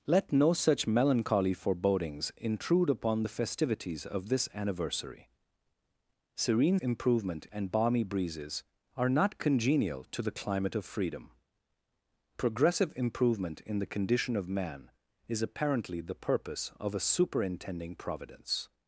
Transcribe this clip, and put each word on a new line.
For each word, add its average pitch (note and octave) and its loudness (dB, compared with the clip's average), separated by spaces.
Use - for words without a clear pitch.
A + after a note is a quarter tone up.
Let F3 2
no D3 6
such - 2
melancholy A2+ 4
forebodings F2 0
intrude D3 0
upon A2 0
the A2 -2
festivities A2 -2
of F#2+ -4
this B2+ 0
anniversary. F2 -4
Serene C#3 2
improvement A2+ 0
and G2+ -4
balmy A2+ 2
breezes E2+ -4
are B2+ 0
not E3 2
congenial A#2 2
to - -6
the G#2+ 0
climate G2 -2
of G#2 -4
freedom. D2 -6
Progressive B2+ 2
improvement A2+ 0
in G#2 -2
the G2 -4
condition A2+ 0
of F#2 -2
man E2 -4
is A2+ -2
apparently A2+ -2
the E2+ -8
purpose - -2
of G2+ -4
a G2 -2
superintending F#2 -2
Providence. - -8